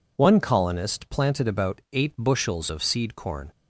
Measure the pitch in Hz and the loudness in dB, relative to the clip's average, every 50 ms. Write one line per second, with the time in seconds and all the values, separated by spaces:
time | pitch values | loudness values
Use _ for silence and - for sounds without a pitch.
0 | _ _ _ - 139 180 214 202 - - 127 101 90 87 87 87 92 104 - - | _ _ _ 4 6 6 6 6 4 4 2 2 2 0 -2 -2 -4 -4 -6 -8
1 | - _ - - 139 143 139 - 131 113 101 104 98 92 98 - _ _ - 127 | -10 _ -2 0 0 0 0 0 -2 -2 0 0 -2 -2 -4 -6 _ _ -2 -2
2 | 143 147 - - 117 131 135 - - - 87 85 80 - 80 78 - - - 120 | -2 -2 -4 -2 0 0 0 2 0 -2 -4 -4 -4 -6 -6 -4 -4 -2 -2 -2
3 | 117 110 - - - 98 78 71 71 73 _ _ _ | -2 -4 -6 -8 -8 -8 -6 -6 -10 -14 _ _ _